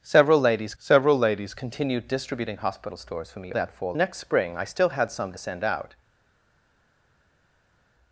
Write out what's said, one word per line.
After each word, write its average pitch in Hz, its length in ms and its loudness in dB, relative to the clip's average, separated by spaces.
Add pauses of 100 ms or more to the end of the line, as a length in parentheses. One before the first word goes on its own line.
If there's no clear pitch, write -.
Several 151 360 6
ladies 110 400 2
several 143 380 4
ladies 107 360 0
continued 127 560 -4
distributing 117 480 -6
hospital 98 400 -6
stores 82 340 -10
for 101 100 -14
me 90 120 -12
that 98 180 -2
fall 90 280 -6
next 190 220 -2
spring 92 380 0
I 90 60 -4
still 180 260 0
had 135 220 -2
some 95 220 -6
to 90 60 -14
send 92 280 -8
out. 95 300 -4 (2250)